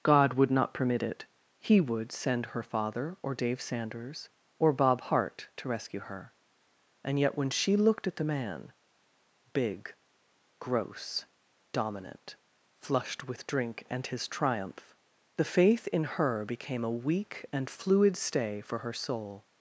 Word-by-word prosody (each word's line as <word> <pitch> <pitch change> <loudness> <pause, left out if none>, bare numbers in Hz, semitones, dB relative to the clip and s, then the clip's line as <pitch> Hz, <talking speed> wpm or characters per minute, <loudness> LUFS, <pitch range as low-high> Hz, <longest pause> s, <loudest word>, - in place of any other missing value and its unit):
God 140 -3 +7
would 135 0 +5
not 130 0 +3
permit 125 -2 +1
it. - - -5 0.3
He 215 -2 +7
would 115 -8 -1
send 120 -3 -1
her 115 +1 -5
father 115 - -3
or 135 0 -3
Dave 125 +1 -1
Sanders 120 +4 -6 0.3
or 160 -1 +6
Bob 130 -2 +4
Hart - - -1
to - - -7
rescue - - -4
her. - - -12 0.7
And 140 +1 0
yet 140 +1 +3
when 140 -2 0
she 195 +9 +3
looked 215 0 +4
at 180 - -4
the 155 - -2
man, 145 -8 -3 0.8
big, - - -2 0.7
gross, - - -3 0.5
dominant, 100 -3 -5 0.4
flushed - - -2
with 125 -3 -9
drink 120 -5 -2
and 125 +1 -4
his 125 -2 -4
triumph 120 -10 -2 0.4
the 160 - +2
faith 195 +7 +5
in 165 - +1
her 135 - 0
became 120 +2 -5
a 115 - -1
weak 150 - -2
and 135 -1 -2
fluid 195 0 +4
stay 105 - -1
for 115 +2 -5
her 120 0 -6
soul. 105 -6 -6
130 Hz, 150 wpm, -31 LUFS, 115-150 Hz, 0.8 s, God